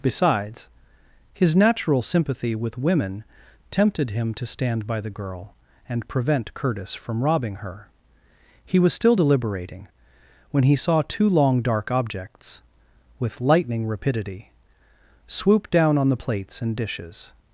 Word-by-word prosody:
Besides, 110 -4 +1 0.6
his 175 -3 +3
natural 195 - +4
sympathy 130 -6 0
with 115 +1 -6
women 125 - -1 0.5
tempted 195 - +1
him 115 +1 -3
to 115 - -6
stand 115 -3 -2
by 115 -1 -3
the 110 +1 -7
girl 100 -1 -11 0.3
and 120 -2 -5
prevent 130 -4 -1
Curtis 105 -8 -4
from 115 +1 -5
robbing 140 -9 0
her. 100 0 -12 0.8
He 185 - +2
was 180 -1 +5
still 235 +1 +5
deliberating, 105 - 0 0.6
when 140 -3 +2
he 145 +2 +6
saw 160 +3 +3
two 210 +8 +1
long 140 -9 +4
dark 115 -1 -2
objects, 110 -7 -5 0.6
with 120 0 -5
lightning 125 -6 +2
rapidity, 110 -3 -5 0.7
swoop 205 +1 +3
down 160 -4 +4
on 135 -1 +3
the 130 - +1
plates 110 -3 -5
and 115 -2 -3
dishes. 105 -7 -8
120 Hz, 135 wpm, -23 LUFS, 105-150 Hz, 0.8 s, he